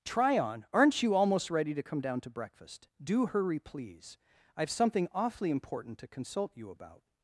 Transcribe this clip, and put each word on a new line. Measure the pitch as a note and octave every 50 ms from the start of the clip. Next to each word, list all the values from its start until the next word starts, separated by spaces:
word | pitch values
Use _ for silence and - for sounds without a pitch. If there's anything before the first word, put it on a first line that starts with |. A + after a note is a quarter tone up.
| _
"Tryon, | - - A3+ B3+ C4+ C#4 G#3 C3+ G#2+ A2+ A#2 - _ -
aren't | G#3 C#4 D4+ C#4 - B3+
you | A3+ G3
almost | F#3+ G3+ G3 G3 F3 - -
ready | E3+ D#3 D3+ D3+ D3+
to | D3
come | C3 - D#3+ D3
down | C3+ C3+ B2+ B2+
to | - B2+
breakfast? | A#2 A#2+ A2+ G2+ _ _ E2 - - - - _ _ _
Do | C#3+ C#3+ G3+ B3 B3+
hurry, | G3 - G#3 F#3+ F#3 D#3+ D3
please. | _ - - D3 B2 G2+ F2 D#2+ - - - _ _ _ _ _ _ _ _
I've | - D#3 -
something | - - A#3 A3+ - G3+ F3 -
awfully | - F#3 A3 A#3+ - - G#3+ E3+
important | D3 C3+ - - D3 A#2+ A2 A#2 A2+ -
to | - -
consult | - C3+ B2 - - G3 G3+ - _
you | A#2 A2 G2+
about." | F2+ _ F2+ E2 E2 - _ _ _ _